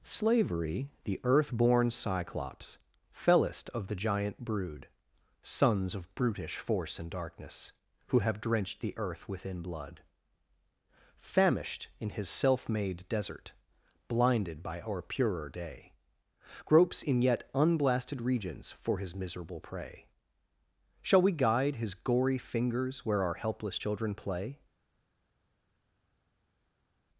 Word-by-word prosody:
Slavery, 140 - +1
the 100 -4 -3
earth 140 +4 +4
born 120 0 +5
Cyclops, 95 -7 -4 0.3
fellest - - +3
of 115 -4 -5
the 105 - -4
giant 100 +1 -1
brood, 95 - -5 0.6
Sons 95 -4 +3
of 95 -1 -8
brutish 120 -4 -1
Force - - -2
and 85 0 -8
Darkness, - - -7 0.4
who - - +4
have 110 -2 +1
drenched 115 -5 -1
the - - -4
earth - - -5
within 95 -2 -6
blood, 80 -5 -9 1.1
Famished - - +1
in 110 - -3
his 100 -4 -4
self 130 -1 +3
made 95 -5 -2
desert, 105 -3 -3 0.6
blinded 115 -10 +2
by 85 +1 -6
our 100 -6 -5
purer 90 - -1
day, 85 +2 -10 0.7
Gropes 165 +3 +6
in 135 -6 +2
yet 125 -1 +2
unblasted 140 -4 +3
regions 115 -9 -2
for - - -2
his 95 -3 -6
miserable 90 -3 -6
prey; - - -11 0.9
Shall 190 -1 +7
we 195 0 +5
guide 135 0 +3
his 110 -4 -3
gory 130 +6 +2
fingers 125 +2 -2
where 105 -3 +1
our 85 -2 0
helpless 110 -1 -3
children 105 0 -2
play? 100 +7 -5
110 Hz, 120 wpm, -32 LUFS, 95-125 Hz, 1.1 s, Shall